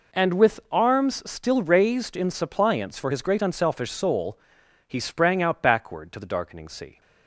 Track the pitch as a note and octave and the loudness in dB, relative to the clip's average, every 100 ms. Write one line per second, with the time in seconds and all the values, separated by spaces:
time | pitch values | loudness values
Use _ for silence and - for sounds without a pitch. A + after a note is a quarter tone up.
0 | _ F#3+ F#3 F3+ G#3+ - _ F3+ A#3+ C4+ | _ 0 2 6 4 4 _ 0 2 2
1 | C4+ - - - A#3+ C4 E3 F3 G#3+ B3 | 0 -4 -12 -6 0 0 4 4 4 0
2 | A3 E3+ F#3 - D3+ - G#3+ D3+ F#2+ - | -6 -4 -4 -2 -6 0 0 0 -4 -6
3 | C3+ C3+ - G3 G3 - E3 - A#2+ - | -4 -4 -2 0 -2 0 -2 -2 -8 -4
4 | F3+ A2+ F2 - _ _ _ _ _ B2+ | -2 0 -4 -10 _ _ _ _ _ -8
5 | - - E3+ F#3 E3+ - C3 A2+ - D#2+ | -8 0 2 2 -2 2 2 2 -2 -14
6 | D#2+ G#2+ F#2+ F#2 F2 E2+ D#2+ - C#2 _ | -12 -14 -6 -6 -6 -12 -16 -14 -16 _
7 | _ _ | _ _